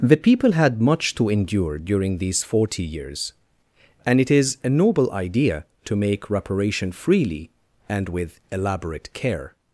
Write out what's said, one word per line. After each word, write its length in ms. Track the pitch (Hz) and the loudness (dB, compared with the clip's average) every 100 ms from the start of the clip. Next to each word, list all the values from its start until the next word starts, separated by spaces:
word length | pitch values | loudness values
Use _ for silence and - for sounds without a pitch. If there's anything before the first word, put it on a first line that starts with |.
The 140 | 120 151 | 4 4
people 360 | 220 247 254 | 6 4 4
had 280 | 165 147 110 | 4 2 4
much 320 | 117 160 - | 2 2 -2
to 140 | - 110 | -2 0
endure 480 | 104 92 101 82 76 | 0 0 0 -2 -4
during 400 | 82 101 95 90 | -2 0 0 -2
these 260 | 92 92 | -2 -4
forty 380 | - 107 110 - | -2 0 0 -2
years, 520 | 82 78 67 71 - _ _ _ _ _ _ _ | -6 -8 -10 -10 -12 _ _ _ _ _ _ _
and 160 | - 127 | 0 2
it 120 | 131 | 4
is 260 | 143 135 - | 4 2 -2
a 60 | 127 | 0
noble 420 | 143 214 170 127 | 4 4 4 0
idea 540 | 98 90 107 139 78 - _ | -2 -2 0 0 -2 -8 _
to 100 | - | -4
make 360 | 104 104 101 - | -2 0 -2 -2
reparation 600 | 101 - 98 101 - 95 | -4 -2 -2 -2 -2 -6
freely 600 | 87 - 196 117 76 80 _ _ _ - | -4 0 2 2 -4 -12 _ _ _ -6
and 220 | 104 92 | -4 -2
with 320 | 87 85 - _ | -4 -6 -10 _
elaborate 640 | 95 98 95 85 78 - | -6 -4 -4 -6 -10 -12
care. 420 | - 135 85 67 _ _ | -8 -6 -6 -8 _ _